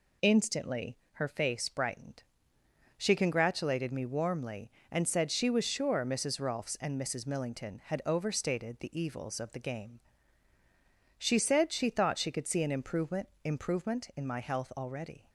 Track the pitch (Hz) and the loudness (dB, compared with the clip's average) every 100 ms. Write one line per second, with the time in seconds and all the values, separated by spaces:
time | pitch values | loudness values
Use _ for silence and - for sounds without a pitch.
0 | _ _ 202 214 - 156 - 123 - - | _ _ 6 6 4 -4 -2 -4 -4 -12
1 | _ - 147 - 143 120 - - 123 - | _ -4 -4 2 2 2 -4 -2 -2 -4
2 | - - _ _ _ _ _ _ _ _ | -16 -20 _ _ _ _ _ _ _ _
3 | - 196 185 160 165 - 156 131 127 131 | 2 4 4 4 4 2 0 0 0 -2
4 | 123 139 170 175 117 104 104 _ _ 170 | -2 0 0 0 -4 -8 -12 _ _ 0
5 | 170 180 156 - 247 233 - - 277 180 | 2 2 0 2 2 2 0 0 2 2
6 | 123 131 143 135 135 117 120 - 143 135 | 0 -2 -2 -2 -2 -2 -6 -6 -4 -2
7 | 131 123 123 139 123 117 110 101 - 151 | -4 -4 -4 -2 -4 -6 -8 -10 -6 -4
8 | - 165 208 208 - 120 113 120 - 160 | 0 0 0 -2 0 -2 -4 -8 -8 -4
9 | 165 113 101 - 113 139 131 117 104 117 | -4 -4 -8 -6 -8 -8 -6 -6 -10 -18
10 | _ _ _ _ _ _ _ _ _ _ | _ _ _ _ _ _ _ _ _ _
11 | _ _ - 233 - 277 330 - 247 - | _ _ 2 4 6 4 4 2 0 4
12 | 175 - 160 156 147 175 151 135 - 165 | 2 2 -2 -2 -2 0 2 0 0 -2
13 | 156 185 - _ 156 151 - 180 220 240 | 0 -4 -6 _ -4 -2 0 -2 0 -4
14 | - - 135 120 120 131 127 - 131 135 | -6 -6 -4 -4 -2 -4 -2 -6 -6 -6
15 | 165 - _ | -10 -12 _